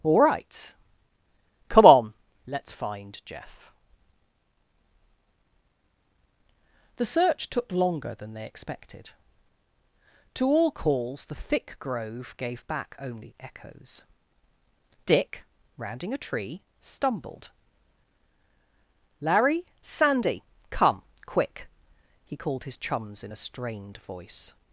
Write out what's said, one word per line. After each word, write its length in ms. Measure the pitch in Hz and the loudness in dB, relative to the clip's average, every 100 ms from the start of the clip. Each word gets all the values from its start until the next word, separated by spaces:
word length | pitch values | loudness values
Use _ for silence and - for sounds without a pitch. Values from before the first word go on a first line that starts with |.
All 180 | 156 170 | 4 6
right. 520 | 294 - - - - _ _ _ _ _ _ _ _ _ _ | 6 4 -4 -6 -6 _ _ _ _ _ _ _ _ _ _
Come 160 | - | 10
on, 280 | 208 131 107 - _ _ - | 12 10 6 -14 _ _ -10
let's 240 | 139 - | -8 -8
find 500 | - 107 104 101 101 | -8 -8 -8 -12 -18
Jeff." 480 | - 78 - - - _ _ _ _ _ _ _ _ _ _ _ _ _ _ _ _ _ _ _ _ _ _ _ _ _ _ _ _ _ _ _ _ | -14 -14 -14 -20 -20 _ _ _ _ _ _ _ _ _ _ _ _ _ _ _ _ _ _ _ _ _ _ _ _ _ _ _ _ _ _ _ _
The 100 | - | -2
search 440 | 240 330 359 - - | 0 4 2 0 -2
took 220 | 247 - | -4 -2
longer 440 | 180 180 165 120 113 | -2 0 -2 -8 -12
than 160 | 107 | -14
they 120 | 110 | -12
expected. 680 | 110 - - - - - - _ _ _ _ _ _ _ _ _ _ _ _ | -12 -10 -10 -12 -14 -18 -18 _ _ _ _ _ _ _ _ _ _ _ _
To 120 | - 262 | -2 2
all 240 | 302 330 | 4 2
calls 540 | - 156 135 120 143 | 2 0 0 -2 -8
the 180 | - 240 | -10 -12
thick 320 | - 294 - - | -4 -4 -4 -12
grove 560 | 135 123 110 117 127 - | -6 -6 -6 -10 -12 -8
gave 280 | 123 123 - | -8 -8 -8
back 280 | 151 - - | -8 -8 -12
only 360 | 135 113 110 - | -10 -10 -14 -18
echoes. 640 | 131 - - - - - _ _ _ _ _ _ _ _ _ - | -20 -16 -18 -16 -12 -14 _ _ _ _ _ _ _ _ _ -12
Dick, 380 | - 156 - - - _ _ - | 4 4 4 -12 -20 _ _ -12
rounding 360 | 107 120 180 | -10 -8 -8
a 100 | 277 | -8
tree, 400 | - 120 101 170 _ _ | -6 -6 -6 -12 _ _
stumbled. 720 | - - 269 208 - - - _ _ _ _ _ _ _ _ _ _ _ _ _ _ _ _ _ | -10 -2 0 -2 -8 -16 -20 _ _ _ _ _ _ _ _ _ _ _ _ _ _ _ _ _
"Larry, 480 | 151 190 262 330 - _ | 2 4 4 0 -6 _
Sandy, 640 | - - 294 269 190 95 _ _ _ | -2 4 4 4 0 -4 _ _ _
come, 320 | - 160 98 _ _ - | 2 2 2 _ _ -2
quick!" 400 | 185 - - - _ _ _ _ _ | -2 -2 -6 -20 _ _ _ _ _
He 120 | _ 151 | _ -8
called 260 | 160 131 | -6 -6
his 140 | 139 - | -6 -8
chums 460 | - 127 107 104 | -6 -6 -6 -10
in 100 | 104 | -8
a 40 | |
strained 640 | 107 - - 123 107 98 98 | -6 -6 -6 -8 -8 -12 -16
voice. 560 | - 92 92 - - _ _ | -12 -12 -10 -10 -10 _ _